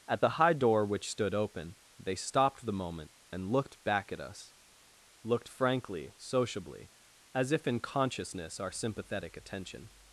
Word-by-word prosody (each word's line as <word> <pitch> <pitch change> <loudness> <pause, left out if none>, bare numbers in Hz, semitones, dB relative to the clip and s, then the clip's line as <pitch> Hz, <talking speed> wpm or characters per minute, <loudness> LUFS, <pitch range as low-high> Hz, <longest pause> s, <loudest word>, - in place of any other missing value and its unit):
At - - 0
the - - +7
high 165 +1 +7
door, 115 -8 +5
which 100 -1 -2
stood 100 -2 0
open, 95 -5 -2 0.2
they 95 - -3
stopped 135 +6 +3
the 110 - -2
moment 85 -5 -6 0.2
and 95 +3 -6
looked 135 +1 0
back 100 -2 +2
at - - -7
us - - -12 0.7
looked 120 +1 0
frankly, 130 -1 -1
sociably, 105 - -2 0.5
as 130 +3 +2
if 160 -1 +2
in 120 -2 +1
consciousness 115 - -2
our 95 -1 -4
sympathetic 100 -4 -5
attention. 95 -2 -10
105 Hz, 155 wpm, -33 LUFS, 95-130 Hz, 0.7 s, the